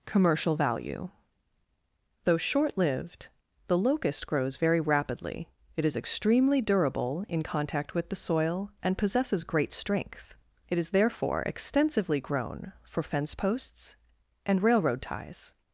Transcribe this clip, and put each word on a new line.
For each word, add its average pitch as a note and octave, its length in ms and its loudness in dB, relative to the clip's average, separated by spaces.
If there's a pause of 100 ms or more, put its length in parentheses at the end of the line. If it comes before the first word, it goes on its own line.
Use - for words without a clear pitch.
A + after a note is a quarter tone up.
Commercial E3+ 500 2
value: A#2+ 540 -2 (1120)
Though E3+ 160 4
short - 380 0
lived, E3 520 -2 (380)
the F3+ 100 4
locust A3+ 480 0
grows C3+ 320 -2
very E3 240 2
rapidly. D3 680 -2 (280)
It D3+ 80 0
is D#3 100 2
extremely C4 640 2
durable D#3+ 720 0
in D#3+ 140 0
contact D3 500 -4
with E3+ 160 -2
the G3 60 -4
soil E3+ 560 -2 (120)
and F#3 140 2
possesses G#3 480 0
great - 260 0
strength. - 640 -6 (320)
It E3+ 120 0
is E3 100 -2
therefore G3 540 2
extensively A3 760 0
grown C#3 540 -4 (100)
for - 200 -4
fence D3 320 -4
posts - 640 -4 (480)
and F#3+ 180 2
railroad F3 380 2
ties. - 520 -12 (200)